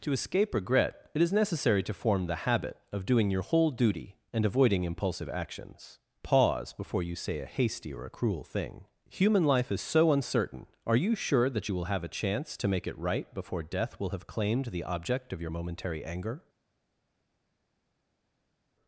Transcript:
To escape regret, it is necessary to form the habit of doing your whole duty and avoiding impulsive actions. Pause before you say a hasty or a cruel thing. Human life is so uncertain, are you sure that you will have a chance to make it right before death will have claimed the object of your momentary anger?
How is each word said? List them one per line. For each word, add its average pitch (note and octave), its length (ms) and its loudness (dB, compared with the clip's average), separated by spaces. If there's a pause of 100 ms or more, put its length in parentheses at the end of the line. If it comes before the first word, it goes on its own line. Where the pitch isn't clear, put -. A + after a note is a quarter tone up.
To D3 100 -2
escape F#3 440 0
regret, G#2+ 580 0
it D3 80 2
is E3+ 100 4
necessary D3+ 520 2
to G#2+ 100 -4
form G2 320 2
the E2 220 -4
habit G#2 320 -2 (120)
of G2 140 -4
doing A2+ 240 4
your F#2+ 140 0
whole E3 260 2
duty A2+ 480 0 (160)
and A2+ 100 2
avoiding G#2 400 4
impulsive E2+ 460 -2
actions. - 720 -10 (240)
Pause D#2+ 500 2
before G2 300 -2
you E2+ 120 -4
say E2 240 -4
a C2+ 120 -8
hasty G#2+ 420 -2
or B1 140 -10
a - 80 -14
cruel F#2+ 280 -2
thing. B1+ 420 -6 (240)
Human G3+ 340 2
life C3+ 280 2
is - 80 0
so D#3+ 320 4
uncertain, C3 540 0 (220)
are A#2 80 4
you F3+ 180 2
sure C3 380 2
that A2+ 180 -4
you G2 80 -2
will F2 100 -2
have F#2 200 -2
a E2 100 -10
chance A2 440 -2
to G2+ 100 0
make F#2+ 180 0
it C#2+ 100 -6
right F2 380 -2
before F2+ 280 -4
death F#2 360 -4
will F#2+ 120 -2
have F2+ 160 -6
claimed A2+ 400 0
the F2+ 180 -4
object F2+ 480 -4
of E2 80 -6
your E2 100 -4
momentary E2+ 560 -4
anger? F2+ 380 -6 (2500)